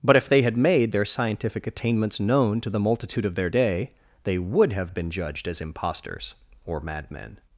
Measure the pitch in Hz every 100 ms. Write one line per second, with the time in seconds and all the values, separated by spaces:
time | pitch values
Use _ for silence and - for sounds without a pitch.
0 | 135 135 - 139 120 113 147 170 117 104
1 | 104 - 117 107 - 107 - - 117 113
2 | 107 - 101 139 113 110 - 104 104 117
3 | 110 - 101 87 90 117 120 87 117 _
4 | _ _ - 92 90 151 202 95 87 90
5 | 85 87 80 73 - 85 80 78 87 -
6 | - - - - - - - 80 78 76
7 | - 73 50 104 _